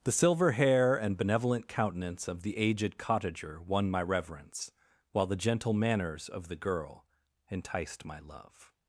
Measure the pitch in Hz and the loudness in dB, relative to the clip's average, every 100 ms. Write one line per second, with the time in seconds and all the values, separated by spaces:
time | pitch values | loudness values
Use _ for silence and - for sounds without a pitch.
0 | - - 170 170 175 113 139 131 127 131 | 0 4 4 6 2 4 6 6 6 4
1 | 107 92 101 110 123 120 - - 107 90 | 0 0 2 2 2 -2 -2 0 0 0
2 | 90 92 - 87 98 107 110 107 104 - | -6 -6 -6 -6 -6 0 2 2 -2 -4
3 | - 110 98 82 80 78 87 98 101 92 | 0 0 0 -6 -12 -12 0 2 2 0
4 | 87 92 85 76 76 - - _ _ _ | 0 0 -2 -14 -14 -12 -12 _ _ _
5 | _ 107 95 98 107 117 117 107 113 107 | _ -2 0 0 0 0 0 2 2 0
6 | 87 76 - 98 85 82 98 87 71 - | -2 -6 -10 -10 -10 -6 -2 -2 -4 -14
7 | _ _ _ _ _ 92 - 92 78 - | _ _ _ _ _ -8 -4 -6 -6 -10
8 | - 76 76 69 - _ - _ | -14 -14 -14 -18 -20 _ -20 _